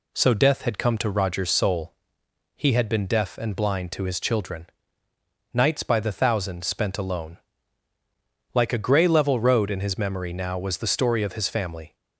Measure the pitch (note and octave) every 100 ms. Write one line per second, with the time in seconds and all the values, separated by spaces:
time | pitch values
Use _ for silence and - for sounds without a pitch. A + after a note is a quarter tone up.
0 | _ - C3 G#2+ C3+ C3+ - - B2 A2+
1 | A2 G2 F#2+ F#2 F2+ - G#2 F2 D#2+ _
2 | _ _ _ _ _ _ C#3+ A#2+ A2 A2
3 | F#2+ A2 G2+ - A2+ G2 G#2 F#2+ F2+ -
4 | F#2 F2+ - A2+ G2 E2 E2 _ _ _
5 | _ _ _ _ _ A#2 C#3 D#3 - A2+
6 | G#2 - B2 A2 F#2+ F2 - - G#2 G2
7 | F#2+ F2+ E2 F2 _ _ _ _ _ _
8 | _ _ _ _ _ B2 A#2+ A#2 G#2 C#3+
9 | F3 D#3+ C#3+ B2 A#2+ B2 G2+ G2 G2 G2
10 | G2+ F#2+ F2+ F2+ F#2 F#2 F#2+ - A2 -
11 | B2 A#2 G2+ A2 - A2 F2+ E2 D#2 _
12 | _